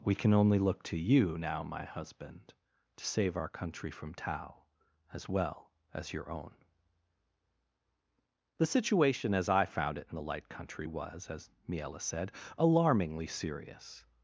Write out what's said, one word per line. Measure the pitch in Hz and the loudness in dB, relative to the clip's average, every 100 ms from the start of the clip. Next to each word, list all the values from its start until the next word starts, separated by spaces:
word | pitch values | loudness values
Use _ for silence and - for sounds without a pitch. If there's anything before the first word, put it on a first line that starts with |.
We | - | 0
can | 98 107 | 2 6
only | 104 104 101 | 8 8 6
look | 98 90 | 4 0
to | - 82 | -4 -2
you | 90 135 92 82 | 4 6 4 0
now, | 80 78 | -4 -4
my | 80 - | -6 -8
husband, | - - 80 - 73 87 - _ _ _ _ | -8 -10 -10 -12 -16 -14 -20 _ _ _ _
to | - | -10
save | - - 95 87 | -4 0 0 -2
our | 78 | -6
country | - 85 - 80 | -6 -8 -6 -10
from | - 78 | -8 -12
Tao | 87 - 76 76 - _ _ _ _ _ | -8 -6 -6 -8 -16 _ _ _ _ _
as | - - | -12 -2
well | 95 80 - - _ _ | 0 0 -4 -16 _ _
as | - 78 | -10 -6
your | 80 78 | -8 -6
own." | 80 80 - _ _ _ _ _ _ _ _ _ _ _ _ _ _ _ _ _ _ _ _ | -8 -8 -18 _ _ _ _ _ _ _ _ _ _ _ _ _ _ _ _ _ _ _ _
The | |
situation | 165 254 220 196 139 131 113 | 2 2 2 4 4 2 2
as | 98 92 | 2 4
I | 95 | 4
found | 95 - 73 76 | 4 0 -2 -2
it | - | -8
in | |
the | 82 | -8
Light | 76 73 _ | -6 -8 _
Country | - 82 - 80 | -14 -12 -8 -8
was, | 80 80 85 - | -8 -8 -10 -10
as | 80 - _ - | -12 -12 _ -6
Miela | 85 73 - | -6 -6 -8
said, | - 80 95 - - - | -6 -6 -6 -10 -16 2
alarmingly | 165 165 165 117 82 80 82 | 4 6 6 4 2 -2 -6
serious. | - 80 71 71 - - - _ _ | -6 -6 -6 -10 -16 -20 -20 _ _